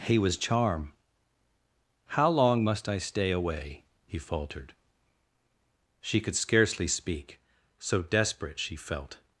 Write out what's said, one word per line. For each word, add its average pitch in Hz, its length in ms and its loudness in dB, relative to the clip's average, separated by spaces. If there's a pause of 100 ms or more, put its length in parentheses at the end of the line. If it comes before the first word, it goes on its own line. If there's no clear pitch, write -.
He 117 120 4
was 98 180 4
charm. 98 580 0 (1120)
"How 151 220 2
long 123 340 4
must 107 260 0
I 101 80 0
stay 95 340 0
away?" 78 540 -4 (200)
he - 120 -8
faltered. 73 560 -8 (1300)
She - 180 0
could 101 160 -4
scarcely 107 520 2
speak, - 520 -6 (400)
so 98 220 -2
desperate 87 580 -2
she - 160 -8
felt. 73 440 -10 (220)